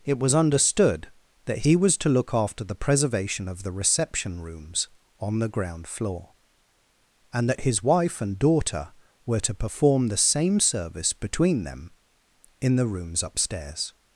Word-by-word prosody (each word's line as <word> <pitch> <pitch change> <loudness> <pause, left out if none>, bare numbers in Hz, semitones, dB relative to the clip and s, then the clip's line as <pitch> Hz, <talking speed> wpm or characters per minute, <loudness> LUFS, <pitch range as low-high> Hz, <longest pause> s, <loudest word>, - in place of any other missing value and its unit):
It 140 -2 -2
was 135 +2 +3
understood 155 -3 +3 0.3
that - - -4
he 155 +3 +5
was 185 -1 +5
to 155 - -1
look 125 -3 +1
after 110 -1 -2
the 100 -2 -11
preservation 115 -9 0
of 95 +1 -10
the 95 - -7
reception 100 - 0
rooms 80 0 -5 0.3
on 105 +3 -4
the 115 0 -2
ground 90 -6 -7
floor; 90 -2 -8 1.0
and 120 -1 -1
that 130 +1 -2
his 115 -5 +1
wife 170 +6 +2
and 100 -3 -6
daughter 150 +3 +1 0.3
were 115 -2 0
to 115 - 0
perform 130 +5 +1
the 100 -2 -4
same 175 - +4
service 85 - +1
between 165 - -1
them 70 +4 -14 0.7
in 130 -1 +2
the 125 -1 +1
rooms 90 -5 -3
upstairs. 75 +3 -4
115 Hz, 155 wpm, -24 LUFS, 95-140 Hz, 1.0 s, he